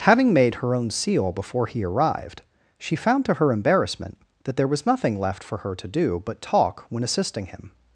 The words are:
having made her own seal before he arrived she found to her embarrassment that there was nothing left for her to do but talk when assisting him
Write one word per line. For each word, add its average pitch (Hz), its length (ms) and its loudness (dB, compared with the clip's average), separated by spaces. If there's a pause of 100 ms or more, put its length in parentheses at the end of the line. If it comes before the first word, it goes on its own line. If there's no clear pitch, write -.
having 240 320 6
made 123 220 6
her 123 180 -2
own 120 160 -2
seal 113 420 0
before 107 360 -4
he 113 160 -4
arrived 113 580 -2 (380)
she - 160 -4
found 254 300 2
to 190 100 2
her 151 160 4
embarrassment 110 680 0 (280)
that 127 120 -2
there 135 100 2
was 143 160 -2
nothing 147 360 0
left 95 240 -4
for - 160 -6
her 95 160 -6
to - 120 -14
do 98 380 -2
but - 160 -8
talk 117 480 0
when 117 140 -4
assisting 104 420 -4
him 87 240 -16 (260)